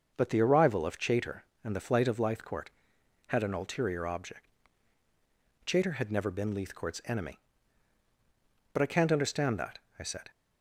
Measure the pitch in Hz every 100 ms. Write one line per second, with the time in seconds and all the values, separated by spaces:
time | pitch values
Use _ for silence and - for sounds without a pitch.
0 | _ - 127 113 117 143 160 101 80 -
1 | - 120 78 - _ _ 113 95 - 120
2 | 123 110 110 110 - 85 - _ _ _
3 | _ _ - 123 104 90 95 - 113 87
4 | 85 87 92 - _ _ _ _ _ _
5 | _ _ _ _ _ _ - 175 190 139
6 | 110 104 98 92 107 101 95 - 85 -
7 | - 117 78 - _ _ _ _ _ _
8 | _ _ _ _ _ _ _ - 139 175
9 | 165 151 139 - 143 101 58 - _ -
10 | - - - _ _ _